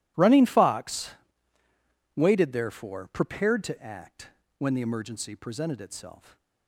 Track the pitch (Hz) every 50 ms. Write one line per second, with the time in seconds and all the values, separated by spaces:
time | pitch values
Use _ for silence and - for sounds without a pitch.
0 | _ _ _ - 170 214 262 277 254 - - 233 190 143 110 113 - - - -
1 | - - - _ _ _ _ _ _ _ _ _ _ _ _ _ _ _ _ _
2 | _ _ _ 139 151 185 220 190 170 139 123 120 117 110 - - - 101 95 92
3 | 92 - - - 180 _ - - 196 214 233 226 180 - 147 _ 135 113 104 92
4 | 85 _ _ - - - _ _ _ _ _ _ 139 139 131 127 120 117 117 113
5 | 110 120 113 101 - - 104 _ - 120 113 127 156 165 143 104 101 92 - -
6 | - 87 80 _ _ - _ _ _ _ _ _ _